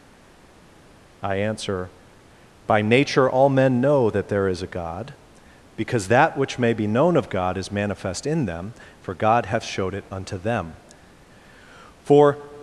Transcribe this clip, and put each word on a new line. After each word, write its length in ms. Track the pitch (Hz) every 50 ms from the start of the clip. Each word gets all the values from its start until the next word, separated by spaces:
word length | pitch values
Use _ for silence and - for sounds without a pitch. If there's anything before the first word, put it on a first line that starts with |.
| _ - - _ - - - - - - - - - - - - - - - - - _ - _
I 160 | - 98 98
answer: 540 | 98 101 110 110 - - - 98 90 92 90 - - - - - - - - - - - - _ - -
By 140 | - 110 107
nature 480 | 107 107 117 131 143 - - 147 127 127
all 200 | - 127 135 139
men 320 | 135 135 131 135 127 120
know 280 | 127 139 147 139 120 107
that 200 | 95 101 92 -
there 180 | 104 101 98
is 160 | 95 92 85 92
a 40 |
God, 480 | - - 92 85 82 82 92 117 143 143 _ - _ - - _ - - - - - -
"because 300 | - 110 - 127 117 92
that 300 | 95 117 127 156 160 -
which 220 | 143 135 - - -
may 140 | 120 117 113
be 140 | 113 107
known 300 | 104 107 120 151 180 175
of 120 | 143 104 -
God 280 | - 95 90 90 90
is 140 | 95 92 -
manifest 540 | 98 101 104 104 95 - - 98 87 - -
in 200 | 139 156 165 135
them, 280 | 92 82 85 90 107 120 - - - - -
for 140 | - - 92
God 320 | - 110 107 113 120 113
hath 160 | - 123 110 -
showed 320 | - - - 98 92 92
it 100 | 98 - -
unto 260 | 98 95 92 - 107
them. 400 | 92 90 110 120 107 87 80 78 - - - - - - - - - - _ - - - - - - - - - - - - - - -
For 460 | - 147 143 147 143 139 - - - - -